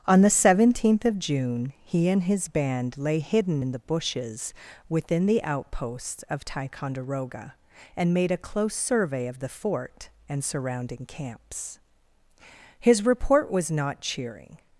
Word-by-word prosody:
On 190 0 +9
the 205 - +9
seventeenth 220 +2 +6
of 225 -5 +2
June 130 -5 -2
he 175 0 +1
and 190 0 +3
his 190 -1 0
band 130 -5 -2
lay 155 +3 0
hidden 170 -1 0
in 130 -1 -3
the 130 - -7
bushes 125 -5 -4 0.3
within 165 +2 0
the 220 +3 +3
outposts 125 -3 -6
of 145 -2 -6
Ticonderoga, 135 -1 -7 0.4
and 175 -1 +1
made 180 0 +2
a 180 - 0
close 210 +4 -3
survey 170 - 0
of 125 +1 -10
the 135 - -6
fort - - -6 0.2
and 140 -1 -4
surrounding 125 -3 -5
camps. 125 -5 -10 1.0
His 240 -2 +5
report 275 +4 +4
was 180 -4 0
not 140 -3 -2
cheering. 120 -5 -7
150 Hz, 140 wpm, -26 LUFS, 130-190 Hz, 1.0 s, On